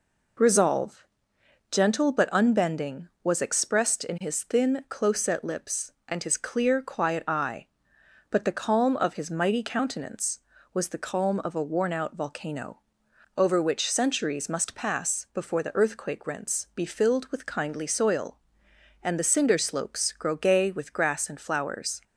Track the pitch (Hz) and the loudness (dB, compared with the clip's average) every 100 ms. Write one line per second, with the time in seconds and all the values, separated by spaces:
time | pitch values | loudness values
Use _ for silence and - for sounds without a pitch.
0 | _ _ _ - 226 202 170 139 127 - | _ _ _ 2 4 6 4 2 -4 -10
1 | _ _ _ _ _ _ _ - 196 220 | _ _ _ _ _ _ _ 2 2 4
2 | 294 262 180 185 233 214 175 156 143 135 | 2 4 2 4 4 4 2 0 -6 -8
3 | 170 _ 175 170 - - - 214 233 - | -16 _ -2 0 0 -2 0 0 2 -2
4 | - 175 180 - - 233 254 269 - - | -4 -6 -4 -6 0 2 2 0 -4 0
5 | 208 208 - 170 165 160 - - - _ | 0 2 -2 -2 -4 -8 -6 -8 -8 _
6 | - 175 165 - - 240 247 262 262 - | -8 -6 -2 -2 -2 2 2 2 -2 -2
7 | 165 165 - 156 135 113 - _ _ _ | 0 0 -2 -2 -2 -6 -16 _ _ _
8 | _ _ _ 196 202 - - 220 254 262 | _ _ _ 0 0 -2 2 4 4 2
9 | 175 - 160 165 180 233 220 233 262 170 | 0 -2 -6 0 0 0 -2 -2 -2 -4
10 | 139 - - - _ _ _ 180 175 - | -10 -6 -6 -6 _ _ _ -4 -4 -6
11 | - 185 190 196 175 170 151 165 185 165 | -4 0 0 0 -2 -4 -2 0 0 -2
12 | 160 170 147 - 160 147 123 - _ _ | -4 -6 -8 -6 -8 -8 -10 -14 _ _
13 | _ _ _ - 190 175 160 - - - | _ _ _ 2 4 4 2 0 -2 0
14 | 262 262 160 143 - 165 - - 220 151 | 0 0 -2 -4 -6 -4 -4 -4 -4 -2
15 | - - - - - 165 156 - 220 214 | -2 -4 -6 -8 -2 -2 0 2 2 2
16 | - 147 - 151 - - - - 170 - | -8 -6 -8 -8 -4 -6 -6 -6 -6 2
17 | 220 254 254 247 - - 151 151 156 - | 2 2 -2 -8 -6 -4 -4 -4 -4 0
18 | 220 156 87 _ _ _ _ _ _ _ | 2 2 -4 _ _ _ _ _ _ _
19 | 180 170 - 302 277 175 - 143 - - | -2 0 2 4 4 4 2 -2 -4 -4
20 | - - 156 156 190 190 190 185 147 - | -4 -2 -4 2 4 4 4 -2 -6 0
21 | 156 147 - 147 - 151 143 - - - | 0 0 -6 -8 -2 -2 -2 -6 -6 -8
22 | _ | _